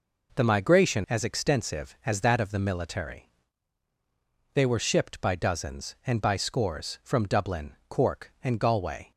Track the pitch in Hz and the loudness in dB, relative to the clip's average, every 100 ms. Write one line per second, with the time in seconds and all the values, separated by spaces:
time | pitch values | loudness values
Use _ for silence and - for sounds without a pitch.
0 | _ _ _ - 117 104 95 180 185 117 | _ _ _ 0 2 2 6 6 6 0
1 | - 117 113 - - 135 - 78 73 - | -2 -2 -2 -2 0 0 0 -8 -8 -8
2 | - 101 120 120 98 101 98 87 85 - | -4 0 2 2 0 -2 -2 -2 -4 -6
3 | 76 62 _ _ _ _ _ _ _ _ | -8 -12 _ _ _ _ _ _ _ _
4 | _ _ _ _ _ - 131 113 - 175 | _ _ _ _ _ 0 2 2 2 0
5 | - - 104 90 104 87 73 69 - - | 0 -4 -4 0 -2 -2 -6 -10 -14 -10
6 | - 113 107 98 - 139 98 73 - - | -2 0 0 0 -2 -2 -2 -4 -10 -12
7 | - 127 101 107 98 85 73 - _ - | -2 -2 2 0 0 -8 -8 -16 _ 0
8 | 117 76 - _ 135 110 120 113 87 69 | 0 0 -14 _ -4 0 0 0 -2 -8
9 | - | -14